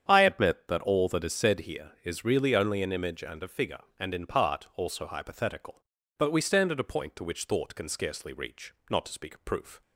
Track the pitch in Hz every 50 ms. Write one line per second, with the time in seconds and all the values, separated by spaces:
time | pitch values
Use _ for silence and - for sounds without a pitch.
0 | _ - 98 98 196 95 - - 104 87 - - _ - 87 82 - 101 98 95
1 | 92 92 - 87 82 82 - - - 110 101 90 - - 76 - 76 76 - _
2 | _ 90 85 - - 113 131 135 135 139 120 98 101 107 101 98 95 92 92 90
3 | 90 87 85 - - 85 80 78 92 95 - - 131 85 69 - - _ _ _
4 | 92 92 90 87 87 - - 139 107 76 71 - - - _ - 90 85 - -
5 | 78 80 80 73 73 - - - 120 104 82 - - - - _ _ _ _ _
6 | _ _ _ _ 151 147 165 160 156 - - 196 190 180 160 135 - - - -
7 | 67 76 _ - 90 85 85 - - - 107 87 73 - - - 82 78 - -
8 | 95 78 71 - - - 65 67 67 58 _ - - - _ _ _ _ 113 85
9 | - - - - - - - - _ - - - - - - - _ _ _